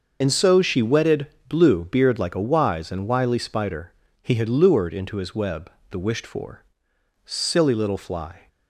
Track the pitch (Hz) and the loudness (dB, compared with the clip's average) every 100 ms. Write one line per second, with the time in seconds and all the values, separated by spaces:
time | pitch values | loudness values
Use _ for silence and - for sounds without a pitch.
0 | _ _ 135 - 190 185 185 135 113 151 | _ _ -2 2 4 4 4 0 2 2
1 | 160 151 143 _ _ - 170 87 87 127 | 4 0 -2 _ _ 4 4 4 0 2
2 | 131 113 90 92 110 160 127 82 85 92 | 2 2 -4 -4 -2 0 0 -2 -8 -8
3 | 101 127 123 120 - 110 104 80 82 _ | -2 -2 0 -2 -4 -6 -6 -8 -12 _
4 | _ _ - 117 113 127 190 131 85 95 | _ _ -4 -2 0 2 4 4 0 -6
5 | 95 101 92 110 101 80 95 _ _ 92 | -8 -8 -8 -6 -6 -6 -12 _ _ -6
6 | 98 117 - - - - _ _ _ _ | -6 -6 -10 -12 -12 -18 _ _ _ _
7 | _ _ _ - - 175 151 110 104 98 | _ _ _ -8 -2 2 2 2 -2 -4
8 | - 85 78 85 _ _ | -6 -8 -8 -16 _ _